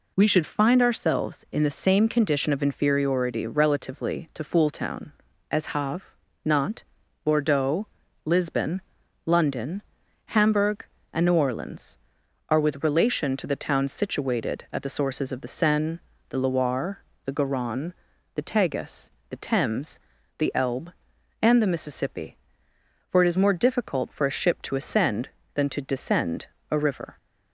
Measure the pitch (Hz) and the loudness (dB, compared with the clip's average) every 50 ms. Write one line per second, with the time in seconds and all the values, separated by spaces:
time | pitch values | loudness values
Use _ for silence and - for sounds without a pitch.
0 | _ _ _ - 202 208 - 180 156 - - - 214 226 254 254 247 240 226 - | _ _ _ 2 4 6 4 2 2 2 0 2 4 4 6 4 4 2 0 0
1 | - 165 139 117 - - - - - _ - 151 151 147 - - - 190 190 202 | 0 0 0 0 -2 -4 -8 -12 -16 _ -2 0 0 0 -2 0 2 2 4 4
2 | 220 220 - 240 220 - 147 139 - 156 143 139 147 143 - _ 147 143 143 139 | 2 2 2 0 2 2 0 0 0 0 0 0 0 -2 0 _ 0 0 2 2
3 | 139 139 135 127 123 123 120 117 87 117 - 147 151 151 147 143 - - - - | 0 0 0 0 0 -2 -2 -4 -4 -2 2 2 4 4 2 0 -2 -8 -8 -4
4 | 127 104 82 - 160 - _ - 156 - - 170 156 151 - - 123 - - - | -4 -4 -2 -4 -6 -10 _ -10 -8 0 2 2 2 2 0 -4 -6 -6 -6 -8
5 | - 147 - _ _ _ _ _ _ _ - 156 - - - 147 143 135 143 190 | -10 -14 -16 _ _ _ _ _ _ _ -4 -4 -4 -2 -4 -2 -2 -2 -4 -6
6 | - - _ _ _ _ _ _ _ 156 151 143 139 180 226 - - _ _ _ | -10 -14 _ _ _ _ _ _ _ 2 2 2 2 0 -4 -8 -12 _ _ _
7 | _ _ _ _ _ 156 151 151 143 156 147 139 135 135 147 190 220 _ _ _ | _ _ _ _ _ 0 0 0 2 2 0 2 2 0 -2 -2 -4 _ _ _
8 | _ _ _ _ _ 156 170 185 175 165 - 120 92 127 175 190 _ _ _ _ | _ _ _ _ _ 0 0 0 0 0 -4 -2 -2 -2 -4 -6 _ _ _ _
9 | _ _ _ _ _ 160 170 170 160 143 135 127 110 143 180 202 _ _ _ _ | _ _ _ _ _ 2 2 2 2 2 -2 -4 -6 -6 -8 -8 _ _ _ _
10 | _ _ _ _ _ - - 214 208 214 208 208 202 208 208 _ - _ _ _ | _ _ _ _ _ 0 2 4 4 4 4 2 0 0 -2 _ -10 _ _ _
11 | _ _ - 147 175 175 180 165 147 135 113 80 64 - - 165 - - - _ | _ _ -2 0 2 2 4 2 2 0 -2 -4 -6 -8 -10 -12 -14 -20 -20 _
12 | _ _ _ _ _ _ _ _ _ _ 156 156 147 151 143 147 156 156 147 160 | _ _ _ _ _ _ _ _ _ _ 2 2 2 0 -2 0 -2 0 2 2
13 | 190 247 - - - 135 131 - - 143 139 - - - 147 135 135 143 - - | 2 2 0 -2 -2 -2 -2 -4 -4 -4 -4 -4 -2 0 0 0 0 -2 -2 -4
14 | 208 - - - 135 135 123 117 107 85 76 - - _ - 139 - 139 - - | -4 -2 -2 -4 -2 -2 -2 -2 -2 -4 -6 -6 -8 _ -8 -6 -6 -6 -2 -2
15 | 143 135 123 - 135 131 131 123 - 120 - - 165 156 151 151 151 160 165 170 | -2 -2 -2 -4 -4 -4 -4 -8 -8 -12 -2 0 2 2 2 2 0 -2 -4 -8
16 | _ _ _ _ _ _ - 135 127 131 127 131 127 123 127 131 147 190 196 - | _ _ _ _ _ _ -4 -2 -2 0 0 0 0 0 0 -2 -4 -4 -6 -10
17 | _ _ _ _ _ - 139 147 143 135 135 127 123 120 110 127 147 180 - _ | _ _ _ _ _ -6 -2 -2 -2 -2 -2 -4 -2 -4 -4 -4 -6 -6 -10 _
18 | _ _ _ _ _ _ _ - - - - 220 196 160 - 90 - - - - | _ _ _ _ _ _ _ -8 -8 -2 0 0 0 2 -2 -6 -8 -8 -14 -20
19 | - _ _ _ _ _ - - - - 226 196 147 110 110 123 151 - - - | -20 _ _ _ _ _ -12 -12 -4 -2 0 0 0 0 -2 -4 -6 -8 -16 -20
20 | _ _ _ _ _ _ _ - 156 151 - 127 131 123 120 131 165 175 - _ | _ _ _ _ _ _ _ -4 -4 -2 0 0 0 0 -2 -4 -8 -10 -16 _
21 | _ _ _ _ _ _ _ _ - 226 240 240 220 190 175 160 - 147 - - | _ _ _ _ _ _ _ _ 2 4 4 4 4 2 -2 -2 -6 -10 -6 -6
22 | - 131 _ - 78 - - _ _ _ _ _ _ _ _ _ _ _ _ _ | -6 -6 _ -8 -10 -10 -14 _ _ _ _ _ _ _ _ _ _ _ _ _
23 | _ _ - 185 180 175 165 185 190 202 190 170 - 262 - 247 - - - 131 | _ _ 2 4 4 4 4 4 4 2 4 4 2 2 2 0 -6 -2 -2 -2
24 | 127 - - - 143 139 - - - 180 - _ - - 139 135 - - - 220 | -2 -4 -2 -2 -2 0 0 0 0 0 0 _ -4 -4 -4 -4 -4 0 0 2
25 | 180 131 104 104 135 - _ _ _ _ _ - 143 139 - 147 135 - 135 131 | 2 2 0 -2 -6 -6 _ _ _ _ _ -2 -2 0 -2 -4 -4 -4 -4 -6
26 | - - 214 123 104 85 82 - - - _ _ _ _ 151 151 147 147 135 - | -2 0 0 0 0 0 -4 -6 -8 -14 _ _ _ _ -2 0 0 -2 -2 -4
27 | - - - _ _ _ _ _ _ _ | -12 -14 -14 _ _ _ _ _ _ _